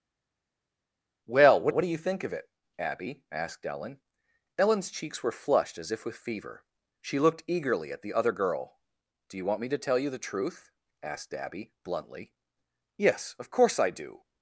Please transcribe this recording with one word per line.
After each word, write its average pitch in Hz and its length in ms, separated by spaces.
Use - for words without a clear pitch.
"Well, 127 340
what 113 140
what 160 140
do 185 40
you 165 100
think 185 260
of 110 80
it, - 200
Abby?" 85 540
asked 80 340
Ellen. 76 360
Ellen's 202 320
cheeks - 320
were 120 80
flushed - 480
as 82 120
if 110 140
with 113 100
fever. 92 480
She - 180
looked 160 280
eagerly 120 440
at 71 120
the 104 100
other 113 200
girl. 85 460
"Do 95 100
you 90 60
want 101 160
me 123 80
to 139 100
tell 131 180
you 139 140
the 127 80
truth?" - 500
asked 73 320
Abby, 78 380
bluntly. 76 520
"Yes, - 400
of 123 100
course - 300
I 98 100
do." 71 360